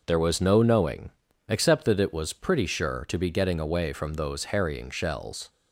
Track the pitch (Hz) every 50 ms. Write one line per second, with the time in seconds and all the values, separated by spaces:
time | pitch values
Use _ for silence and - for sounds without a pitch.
0 | _ - 85 82 82 85 82 - 92 92 101 110 117 117 117 110 87 71 58 50
1 | - - _ _ _ _ _ _ _ - 110 - - 165 156 139 - 120 104 92
2 | 98 - - 80 80 - - _ - - 190 143 95 80 - - 85 69 64 62
3 | 67 - - 85 90 90 82 98 98 92 87 80 78 76 82 87 85 76 69 -
4 | - 76 76 78 76 71 71 71 - - - 104 95 80 71 60 60 64 - -
5 | 92 82 73 - - - - - - - _ _ _ _